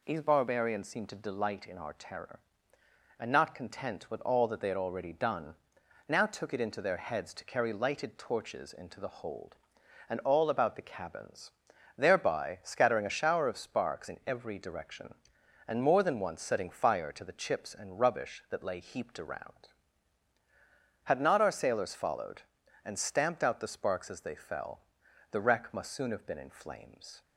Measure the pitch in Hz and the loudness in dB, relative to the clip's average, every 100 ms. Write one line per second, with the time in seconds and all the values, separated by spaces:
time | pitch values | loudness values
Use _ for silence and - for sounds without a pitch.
0 | - 156 147 147 123 120 117 107 95 120 | -2 -2 6 6 6 2 2 0 -4 -8
1 | 101 98 107 98 104 98 - 90 78 - | -8 -6 -6 -2 -2 -2 -10 -10 -10 -10
2 | - 92 - - _ _ _ _ _ _ | -12 -10 -10 -16 _ _ _ _ _ _
3 | _ - 117 143 156 - 117 - 131 95 | _ -10 4 4 4 -2 -10 -6 -6 -6
4 | - 110 - 123 113 107 101 95 92 90 | -8 -4 2 4 4 2 0 0 -2 -4
5 | 87 80 117 92 73 - _ _ _ - | -8 -2 -2 -2 -8 -16 _ _ _ -20
6 | - 160 208 - 160 127 110 107 95 87 | 0 2 2 -2 -6 -2 -2 -2 -2 -2
7 | - 110 87 - - 131 117 104 127 143 | -2 -4 -4 -14 -4 -2 -2 0 -2 -2
8 | 135 - - 113 101 65 71 - 87 - | -8 -10 -4 -2 -2 -12 -12 -14 -14 -8
9 | 95 - 85 62 50 - _ _ _ - | -8 -6 -8 -8 -12 -20 _ _ _ -20
10 | - 117 135 147 160 135 113 - - - | -6 -2 4 4 4 4 2 0 -14 -12
11 | 87 - 52 - - _ _ - - - | -10 -10 -14 -18 -20 _ _ -20 -20 2
12 | 143 190 95 78 71 90 - - 123 113 | 6 6 6 2 -2 -6 -12 4 6 6
13 | 101 - 156 170 135 - - - 85 69 | 2 0 2 4 0 -2 -2 0 0 -2
14 | - 87 - 123 117 98 95 82 - - | -8 -8 -6 -6 -6 -8 -8 -10 -10 -14
15 | - - _ _ _ _ - 113 135 185 | -16 -18 _ _ _ _ -4 2 6 6
16 | 185 120 92 80 - 110 90 - 123 98 | 4 0 -2 -4 -2 -2 -2 2 4 4
17 | 78 - 92 - - 143 - - 101 92 | -2 -8 -14 -10 -4 -4 -4 -14 -12 2
18 | 123 101 - - _ 104 95 90 - 127 | 2 2 -10 -12 _ -6 -6 -8 -8 -8
19 | 117 - 76 - - _ - _ _ _ | -8 -10 -8 -10 -12 _ -20 _ _ _
20 | _ _ _ _ _ _ _ _ _ _ | _ _ _ _ _ _ _ _ _ _
21 | - 131 151 208 208 - 139 113 90 - | 0 4 6 6 4 4 2 2 -2 -2
22 | 90 62 50 50 - _ _ - - 101 | -2 -2 -6 -10 -18 _ _ -14 -10 -4
23 | - - 156 165 135 113 110 - 107 90 | 0 2 0 2 0 0 -6 -2 0 0
24 | - 92 87 76 - 76 - - _ _ | -4 -10 -8 -10 -8 -6 -6 -10 _ _
25 | _ _ _ 107 110 113 - 104 - - | _ _ _ 2 4 4 0 -8 -6 -6
26 | 127 101 - 78 67 - - 57 58 - | -4 -4 -6 -8 -10 -16 -14 -14 -16 -20
27 | - - _ | -20 -20 _